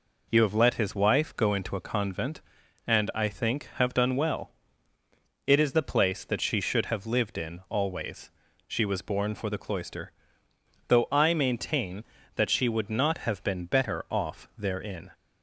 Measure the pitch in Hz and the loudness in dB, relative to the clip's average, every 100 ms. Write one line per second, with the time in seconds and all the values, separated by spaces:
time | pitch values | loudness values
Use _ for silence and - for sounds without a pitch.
0 | _ _ _ 113 107 107 120 - 104 101 | _ _ _ 4 4 4 4 4 -4 2
1 | 101 131 156 - 107 98 95 95 - 110 | 4 4 0 0 0 0 -2 -8 -4 -2
2 | 101 92 120 160 _ _ _ _ - 110 | -2 -2 -6 -6 _ _ _ _ 0 0
3 | 104 107 107 - 113 143 - - 127 127 | 0 -2 -4 0 -2 -2 -6 -2 2 2
4 | 123 131 160 107 78 _ _ _ _ _ | 2 0 -2 -2 -6 _ _ _ _ _
5 | _ _ _ _ - 143 147 160 - 117 | _ _ _ _ 2 4 4 0 2 2
6 | 95 92 - 104 - 107 - 120 - 107 | 4 2 -4 -4 0 -2 0 -2 0 -4
7 | 107 123 113 95 80 87 - 107 101 90 | 0 0 0 -4 -8 -10 -4 -2 -2 -4
8 | 78 - - _ _ _ _ - 104 95 | -8 -10 -18 _ _ _ _ -2 -2 -2
9 | - 101 104 107 107 101 - 98 - 87 | -2 -2 -2 -4 -6 -6 -4 -6 -6 -10
10 | 85 _ _ _ _ _ _ _ - 120 | -12 _ _ _ _ _ _ _ 2 4
11 | 117 143 156 170 131 120 - 147 95 95 | 4 2 2 2 0 -2 -2 -2 -2 -8
12 | - - - - 107 - 123 110 101 110 | -12 -20 -10 -2 0 2 2 0 0 0
13 | 147 160 - 101 - 92 87 135 123 82 | 0 0 -4 -2 -2 -4 0 0 0 -4
14 | - 107 80 - - - 101 92 104 90 | -2 -2 -2 -8 -20 -6 -4 -4 -6 -10
15 | 95 - _ _ | -12 -20 _ _